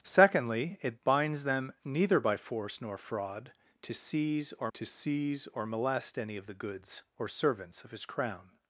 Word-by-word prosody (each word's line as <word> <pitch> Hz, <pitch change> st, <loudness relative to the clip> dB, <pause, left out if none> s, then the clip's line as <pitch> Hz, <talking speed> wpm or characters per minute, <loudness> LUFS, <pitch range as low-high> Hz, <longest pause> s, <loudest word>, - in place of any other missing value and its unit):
Secondly, 170 Hz, -, +6 dB
it 120 Hz, -3 st, -4 dB
binds 145 Hz, +2 st, +4 dB
them 130 Hz, -1 st, 0 dB
neither 180 Hz, +8 st, +4 dB
by 105 Hz, -1 st, +3 dB
force 105 Hz, 0 st, -6 dB
nor 105 Hz, -5 st, -6 dB
fraud 100 Hz, +2 st, -6 dB, 0.3 s
to -, -, -5 dB
seize 150 Hz, -1 st, 0 dB
or 110 Hz, -, -4 dB
to 110 Hz, -, -7 dB
seize 145 Hz, +2 st, -2 dB
or 105 Hz, -, -5 dB
molest 125 Hz, +4 st, -1 dB
any 105 Hz, -3 st, -4 dB
of 100 Hz, -1 st, -9 dB
the 105 Hz, -, -11 dB
goods 100 Hz, 0 st, -8 dB
or -, -, -3 dB
servants -, -, 0 dB
of -, -, -19 dB
his -, -, -7 dB
crown. -, -, -4 dB
130 Hz, 175 wpm, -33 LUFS, 110-145 Hz, 0.3 s, Secondly